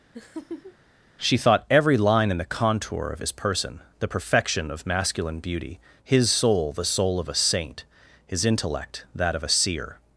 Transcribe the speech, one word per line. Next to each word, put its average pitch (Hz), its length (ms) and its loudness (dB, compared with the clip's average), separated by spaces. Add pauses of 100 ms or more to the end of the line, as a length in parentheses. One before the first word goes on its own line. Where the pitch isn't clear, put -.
(1200)
She - 140 2
thought 110 340 4
every 147 280 4
line 107 340 4
in 87 60 0
the 80 120 -6
contour 104 600 -2
of 78 80 -10
his - 140 -8
person 90 480 -4 (180)
the 107 80 -2
perfection 95 640 0
of 76 160 -10
masculine 90 540 -2
beauty, 82 400 -6 (240)
his 127 260 4
soul 90 420 2
the 85 140 -6
soul 95 340 0
of 78 80 -4
a 73 60 -8
saint, - 520 -2 (420)
his 92 180 -2
intellect 82 600 -2 (100)
that 87 180 0
of 78 80 -4
a 76 80 -8
seer. - 480 -2 (180)